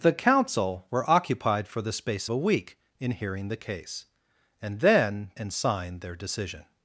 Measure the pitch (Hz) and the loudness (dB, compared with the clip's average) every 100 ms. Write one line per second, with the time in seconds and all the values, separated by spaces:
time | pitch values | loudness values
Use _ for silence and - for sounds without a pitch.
0 | 170 160 240 269 240 - 95 92 - 123 | 4 4 4 4 4 0 -2 -4 -2 -2
1 | 123 175 - 120 113 104 101 117 107 - | 4 4 4 0 2 0 -2 -6 -4 -4
2 | - 101 - 123 185 151 - - _ _ | -4 -4 -2 -2 0 0 -2 -20 _ _
3 | 127 120 101 95 101 110 - 90 78 - | -4 -2 -4 -4 -6 -6 -6 -8 -8 -14
4 | - _ _ _ _ _ 107 101 170 220 | -16 _ _ _ _ _ -8 2 6 6
5 | 110 104 98 - 104 - 135 101 90 90 | 4 -2 -8 -8 -6 0 0 0 -4 -8
6 | 87 87 95 - 92 - - _ | -10 -8 -8 -4 -6 -8 -18 _